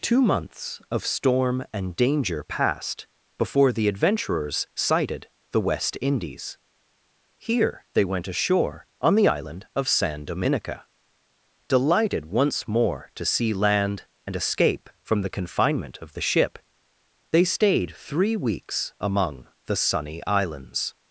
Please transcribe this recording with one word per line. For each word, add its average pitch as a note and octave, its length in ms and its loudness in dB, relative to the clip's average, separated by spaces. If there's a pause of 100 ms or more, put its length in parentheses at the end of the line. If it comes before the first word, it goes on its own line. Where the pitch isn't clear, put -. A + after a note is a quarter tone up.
Two B3+ 220 4
months - 640 -2
of A#2+ 160 -2
storm B2+ 640 2
and F#2 240 -4
danger B2 480 0
passed - 640 -4 (320)
before C3 360 4
the G#2+ 160 2
adventurers G2 840 -2
sighted C3 540 -2 (240)
the A2+ 80 2
West E2+ 400 -2
Indies. G2+ 580 -4 (800)
Here - 560 0
they G#2 120 4
went F2+ 220 -2
ashore F2+ 580 0 (160)
on E3+ 140 4
the G#3+ 120 6
island D2+ 400 -2 (100)
of C3+ 140 -2
San D2+ 360 -2
Dominica. F#2 600 -2 (840)
Delighted C3+ 600 2
once B2 420 0
more G#2 460 0
to E2+ 100 -6
see A2 300 0
land G2+ 500 0 (220)
and F#2 100 -6
escape - 540 0 (100)
from G#2 220 0
the F#2+ 100 -4
confinement G#2 720 -2
of D#2+ 100 -16
the - 80 -8
ship, - 380 0 (720)
they E3+ 140 4
stayed D#3+ 500 0
three G3+ 420 -2
weeks - 640 -4
among F#2 460 0 (180)
the G2+ 120 0
sunny D#2 500 -2
islands. E2+ 680 -2 (160)